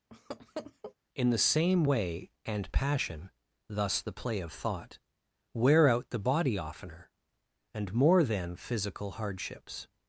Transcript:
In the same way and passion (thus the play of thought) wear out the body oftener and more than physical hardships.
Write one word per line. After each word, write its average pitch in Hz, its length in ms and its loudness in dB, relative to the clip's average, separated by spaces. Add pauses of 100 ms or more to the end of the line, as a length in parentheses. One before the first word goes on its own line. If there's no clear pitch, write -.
(1120)
In 123 160 2
the 117 80 2
same 170 460 4
way 107 480 0 (160)
and 104 260 -2
passion 131 600 0 (360)
(thus 101 320 -2
the 104 120 -8
play 113 280 -4
of 85 120 -6
thought) - 480 -6 (540)
wear 143 340 6
out 120 220 2
the 110 100 -2
body 131 360 2
oftener 82 540 -8 (640)
and 104 180 -4
more 156 300 6
than 92 340 -2
physical 101 560 -6
hardships. - 760 -8 (200)